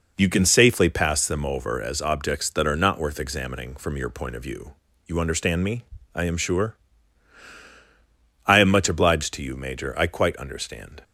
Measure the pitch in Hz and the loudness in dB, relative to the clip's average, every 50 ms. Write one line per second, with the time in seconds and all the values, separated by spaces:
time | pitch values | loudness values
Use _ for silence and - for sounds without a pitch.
0 | _ _ _ - 98 92 - 101 92 - - 131 123 123 - - 92 82 - - | _ _ _ 0 2 2 4 2 4 6 6 8 6 6 6 4 2 2 4 0
1 | 82 76 76 - - - 85 71 73 69 69 65 62 - 60 62 52 60 69 - | 0 0 0 -2 -2 -2 -4 -4 -4 -4 -4 -4 -4 -4 -6 -4 -6 -6 -6 -4
2 | 73 76 76 73 76 76 73 73 - - _ - 76 76 76 78 92 98 - - | -2 -2 -4 -2 -2 -4 -4 -4 -4 -4 _ 0 0 0 2 2 2 0 2 0
3 | 78 73 71 - 73 69 - 71 65 64 64 64 60 60 64 - - 80 71 69 | -4 -4 -4 -6 -8 -6 -6 -8 -6 -8 -8 -10 -10 -12 -14 -8 -8 -6 -4 -4
4 | 65 60 - - - 62 58 60 62 69 53 - - - - _ _ _ _ _ | -6 -6 -6 -6 -8 -8 -8 -8 -10 -10 -10 -10 -12 -16 -20 _ _ _ _ _
5 | _ - 82 85 85 80 - - - 98 85 87 92 101 117 120 - _ - - | _ -4 -2 -2 0 0 -2 0 0 0 0 2 0 -2 -4 -6 -10 _ -20 -20
6 | - _ _ - 87 87 85 87 - - 90 90 104 113 - _ _ _ _ _ | -20 _ _ -4 -2 -2 -2 -4 -2 -2 0 0 0 -2 -4 _ _ _ _ _
7 | _ _ _ _ _ _ _ - - - - - - - - - _ _ _ _ | _ _ _ _ _ _ _ -20 -20 -20 -20 -20 -20 -20 -20 -20 _ _ _ _
8 | _ _ _ _ _ _ _ _ _ - 98 104 101 95 98 98 92 - 85 78 | _ _ _ _ _ _ _ _ _ 6 8 8 8 8 6 4 2 2 0 4
9 | 90 85 85 80 76 - - - 71 65 64 65 65 67 65 62 67 67 62 - | 4 4 4 2 -2 -6 -8 -8 -8 -8 -8 -8 -8 -8 -8 -8 -8 -8 -2 -2
10 | 85 85 - - 92 87 78 - 69 67 60 - - - - 53 50 50 - - | -2 -2 0 0 0 0 0 -4 -12 -12 -10 -10 -10 -12 -12 -16 -16 -18 -18 -20
11 | - _ | -20 _